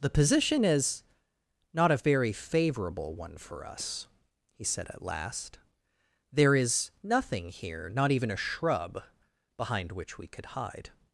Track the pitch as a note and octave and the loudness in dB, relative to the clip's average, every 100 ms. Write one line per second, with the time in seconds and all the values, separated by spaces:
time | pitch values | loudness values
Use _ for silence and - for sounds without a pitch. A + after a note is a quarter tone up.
0 | C#3 - D3 D4 - D4+ G3+ D3 C3+ - | 2 4 6 4 4 2 4 4 2 -4
1 | _ _ _ _ _ _ _ D#3+ E3+ C#3 | _ _ _ _ _ _ _ 2 4 4
2 | D3 C#3 A#2 G2+ - E3 E3 A2+ F2+ E2+ | 4 4 2 -2 0 2 2 0 -4 -4
3 | D2 E2+ E2 D#2+ - E2 - - - - | -6 -8 -12 -14 -14 -12 -12 -10 -10 -10
4 | - _ _ _ _ _ A2 - - - | -12 _ _ _ _ _ -6 -4 -6 -10
5 | F2+ E2 E2+ - - - _ _ _ _ | -8 -6 -6 -8 -12 -18 _ _ _ _
6 | _ _ _ C3+ C#3+ C#3 A#2+ - - _ | _ _ _ 6 6 6 4 0 -2 _
7 | G3+ B3 - G#2 F2 - F#2 D#2+ E2+ A#2 | 0 0 2 -6 -6 -10 -8 -8 -6 2
8 | C#3 C3 A#2 F#2+ - - E3 B2 E2+ - | 4 4 2 -2 -4 -2 0 0 -2 -10
9 | - _ _ _ _ - A#2 A2 F2 F2+ | -14 _ _ _ _ -8 -2 -2 -4 -8
10 | D#2+ - - - - C3+ B2 - - _ | -10 -12 -14 -14 -10 -8 -8 -10 -16 _
11 | _ | _